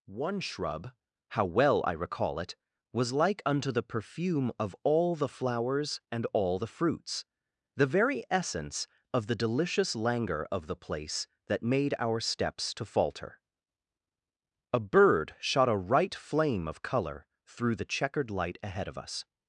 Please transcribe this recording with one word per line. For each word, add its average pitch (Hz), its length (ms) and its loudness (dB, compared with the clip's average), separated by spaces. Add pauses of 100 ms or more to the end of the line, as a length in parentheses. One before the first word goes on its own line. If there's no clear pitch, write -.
One 147 340 -6
shrub 85 540 -6 (360)
(how 110 160 2
well 104 400 4
I 87 60 2
recall 82 480 -2
it!) - 160 -8 (360)
was 120 220 0
like 170 320 0
unto 139 260 0
the 113 120 0
perfume 139 760 -2
of 101 240 -2
all 170 300 4
the 143 140 0
flowers 127 760 -2 (100)
and 117 220 -2
all 95 240 4
the 110 160 -4
fruits, - 540 -2 (500)
the 139 100 6
very 226 440 2
essence 85 580 -2 (260)
of 117 120 0
the 113 100 0
delicious 135 600 0
languor 110 540 -2
of 82 180 -4
the 87 80 -4
place - 520 -6 (200)
that 101 160 0
made 139 360 0
our 113 220 0
steps - 540 -4
to 110 100 -8
falter. - 560 -2 (1300)
A 123 80 2
bird 110 580 4
shot 127 300 2
a 110 80 2
right 123 400 2
flame 139 500 0
of 78 160 -6
color 76 440 -4 (200)
through 117 300 -2
the 95 100 -6
checkered 139 440 -2
light 90 340 -2
ahead 92 240 -6
of 73 100 -12
us. - 280 -10 (220)